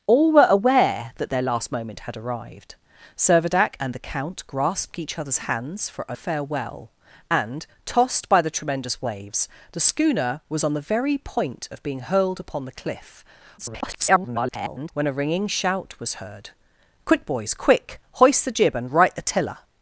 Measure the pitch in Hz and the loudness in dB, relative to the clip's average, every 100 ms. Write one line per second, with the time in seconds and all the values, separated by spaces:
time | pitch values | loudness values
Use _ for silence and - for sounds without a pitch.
0 | - 254 320 311 - 196 240 269 156 101 | 6 6 8 8 8 6 6 4 4 0
1 | 120 - 139 131 127 120 - 120 113 104 | -8 -6 -2 0 0 -2 -4 -6 -6 -10
2 | - 110 117 120 113 92 - - _ _ | -12 -8 -6 -8 -10 -16 -20 -20 _ _
3 | - - - 170 165 180 208 - 131 123 | -20 -4 4 4 4 2 0 0 -6 -6
4 | - 143 147 190 - 135 147 185 - - | -8 -6 -6 -10 -8 -2 0 -2 -8 -8
5 | 156 - 143 - - 120 127 202 - - | -8 -8 -4 -4 -2 -4 -4 -8 -10 -8
6 | - 123 - 151 143 147 117 - - _ | -8 -8 -4 -4 -4 -4 -6 -10 -18 _
7 | _ - _ 160 107 139 - _ - 247 | _ -20 _ 0 0 -8 -12 _ 0 2
8 | 254 - - 190 160 - 151 135 123 - | 2 0 2 2 4 -4 -4 -4 -6 -6
9 | 123 101 101 - - - - 170 - - | -6 -6 -8 -8 -8 -12 -12 -4 -2 0
10 | 311 214 123 143 _ 156 151 147 143 220 | 0 2 -2 -4 _ -4 -2 -2 -2 -2
11 | 277 285 - - 160 - - - 147 135 | 0 -2 -4 -4 -4 -6 -12 -10 -8 -8
12 | 123 196 190 185 170 151 127 - - - | 0 0 0 -4 -8 -8 -8 -8 -8 -8
13 | - - _ - - - - 220 - - | -14 -20 _ -20 -20 -16 -12 -10 -10 -6
14 | - 254 214 170 127 - 101 - 151 147 | 2 2 2 -4 -4 -4 -8 -8 -8 -2
15 | 147 135 143 175 208 - 185 190 - - | -2 0 -2 0 -2 -2 -2 -2 -6 -12
16 | 120 - 98 101 - _ _ _ _ _ | -10 -8 -12 -14 -18 _ _ _ _ _
17 | - - - 127 107 - - - - - | 0 0 0 -6 -4 -2 4 4 2 -20
18 | _ - 262 - - 226 180 123 123 147 | _ 4 4 6 -2 2 2 2 0 4
19 | 180 - - 196 123 - _ _ | 4 2 -2 0 -2 -6 _ _